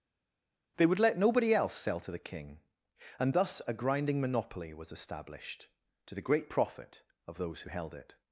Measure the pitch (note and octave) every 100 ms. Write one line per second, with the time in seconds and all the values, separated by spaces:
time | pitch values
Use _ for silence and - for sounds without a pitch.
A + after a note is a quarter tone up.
0 | _ _ _ _ _ _ _ - E3 F3+
1 | A3+ - G#3 A#3+ A3+ G#3+ G2+ - - E2+
2 | - F2 - F2 C#2+ D2 _ _ _ _
3 | - - C3 D#3 F#3+ - - A2+ B2 C#3
4 | C#3+ C#3+ C3 B2 - F#2+ E2 D#2 D#2+ E2
5 | - D#2 D2 C#2+ - - - _ _ _
6 | - F#2+ G#2+ D3+ - - A#2 - A1+ -
7 | _ _ - E2+ F2 D#2 - F2+ D#2+ D2+
8 | - - _